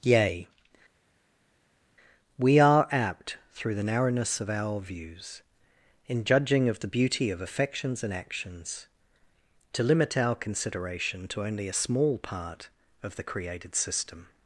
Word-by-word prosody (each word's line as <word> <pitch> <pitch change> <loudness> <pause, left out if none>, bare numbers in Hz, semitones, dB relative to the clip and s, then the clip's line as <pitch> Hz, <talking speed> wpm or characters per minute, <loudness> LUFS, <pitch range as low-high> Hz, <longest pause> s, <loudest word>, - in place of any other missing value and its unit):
Yea, 105 -8 +4 1.9
we 130 +3 +7
are 145 0 +8
apt, 130 -6 -2 0.2
through 110 -2 -4
the 100 0 -3
narrowness 120 +2 +1
of 110 - -6
our 105 -1 -3
views, 90 -1 -12 0.6
in 120 -2 -3
judging 135 +1 +4
of 110 0 -4
the 105 - -6
beauty 125 +2 +1
of 95 -1 -6
affections 135 - -3
and 105 -4 -4
actions 90 -1 -8 0.9
to 120 - 0
limit 155 +2 +3
our 120 -2 +2
consideration 90 -3 -4
to 105 0 -5
only 105 -2 -5
a 95 - -8
small 135 +1 +2
part 85 -5 -10 0.3
of - - -9
the - - -8
created 90 -3 -8
system. - - -1
110 Hz, 135 wpm, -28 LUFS, 95-130 Hz, 1.9 s, are